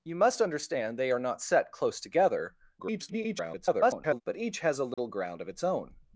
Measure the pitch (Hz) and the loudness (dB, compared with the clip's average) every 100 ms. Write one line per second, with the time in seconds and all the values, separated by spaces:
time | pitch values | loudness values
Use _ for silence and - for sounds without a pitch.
0 | 165 170 226 233 208 151 - 139 110 117 | -8 4 4 4 0 0 -2 -2 -2 0
1 | 131 123 127 - - 165 - - 123 - | 0 2 0 -4 2 2 2 -2 -2 -2
2 | 101 160 190 90 85 _ - _ - 220 | -2 4 4 2 -4 _ -20 _ -6 -6
3 | - 220 220 208 170 165 - - 233 240 | -6 -6 -4 -4 -6 -2 0 4 4 4
4 | 156 123 - 175 233 - 160 139 131 123 | -2 -2 -2 -4 -6 -2 -2 0 -4 -4
5 | 120 101 90 87 90 - 170 156 67 - | -4 -4 -6 -6 -10 -4 -2 -2 -6 -18
6 | _ | _